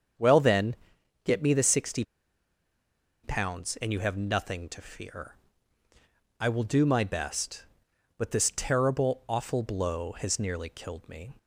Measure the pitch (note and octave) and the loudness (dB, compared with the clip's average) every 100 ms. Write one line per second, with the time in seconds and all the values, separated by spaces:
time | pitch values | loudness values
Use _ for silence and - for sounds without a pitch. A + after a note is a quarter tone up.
0 | _ _ A#2 D3+ C3+ G2 G#2+ - - _ | _ _ 6 8 8 4 2 -4 -14 _
1 | _ _ - A#2+ D3 C#3 B2+ C#3+ - - | _ _ -2 2 4 4 4 2 0 -6
2 | A2 _ _ _ _ _ _ _ _ _ | -6 _ _ _ _ _ _ _ _ _
3 | _ _ - - F#2+ F2+ F2+ - A2 G2+ | _ _ -6 -4 -4 -4 -8 -6 -2 0
4 | G#2 G2 G2+ G#2 - F2+ E2+ - - - | -2 -2 -2 -2 -2 -8 -8 -14 -16 -14
5 | F#2 F2+ - - _ _ _ _ _ _ | -12 -12 -14 -18 _ _ _ _ _ _
6 | _ _ _ _ A#2 A#2 A2+ C#3+ D3 B2 | _ _ _ _ 0 0 2 4 6 4
7 | G#2 E2+ D2 - - - - _ _ _ | 2 -2 -4 -4 -6 -10 -18 _ _ _
8 | _ _ A#2 A2 - - - C3 C3 C3+ | _ _ -4 0 0 -2 -2 2 2 2
9 | C3 C3 - A#2 - - A2 G2 F2+ E2 | 0 -2 -4 -4 -2 -4 -2 -2 -2 -2
10 | E2+ - G2+ - G2 E2+ E2 - - E2+ | -6 -6 -4 -2 -2 -4 -8 -10 -12 -12
11 | - E2 G2+ - | -14 -16 -16 -16